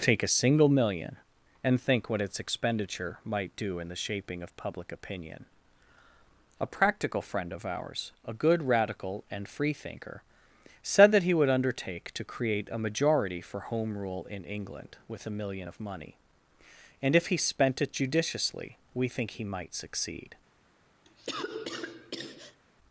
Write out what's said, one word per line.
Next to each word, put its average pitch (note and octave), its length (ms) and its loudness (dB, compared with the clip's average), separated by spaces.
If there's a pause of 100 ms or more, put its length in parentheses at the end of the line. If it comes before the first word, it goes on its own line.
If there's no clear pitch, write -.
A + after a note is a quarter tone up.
Take A2+ 220 4
a - 140 0
single D3 300 6
million, A2+ 500 2 (460)
and B2+ 160 4
think B2 300 0
what G#2 140 2
its - 160 -4
expenditure G#2+ 840 -4
might G2+ 320 -2
do G2 220 -4
in E2+ 100 -6
the F2 80 -10
shaping F#2+ 460 -6
of - 160 -12
public F2 340 -8
opinion. E2+ 540 -10 (1120)
A D3 60 0
practical - 560 0
friend F2 320 -4
of F2 140 -8
ours, - 440 -6 (160)
a A#2 60 -6
good D#3+ 300 4
Radical A2 640 2
and G2+ 180 -6
Freethinker, - 760 -6 (580)
said G#3 300 10
that G#3 100 6
he F3 140 4
would D3 140 6
undertake B2+ 680 0
to - 80 -6
create G#2+ 480 -2
a A2+ 80 -4
majority A2 640 2
for - 180 -10
Home A2 360 -2
Rule F#2+ 320 -4
in G2 160 -8
England F#2+ 520 -8 (120)
with A2+ 200 -10
a G#2 100 -4
million G2 320 -6
of F2 140 -12
money; G2 340 -8 (880)
and C#3 140 4
if E3+ 140 4
he E3+ 80 2
spent - 440 2
it C#3 100 0
judiciously, - 880 -2 (140)
we B2+ 140 0
think B2 220 -4
he - 160 -8
might F#2 280 -6
succeed. - 640 -8 (2500)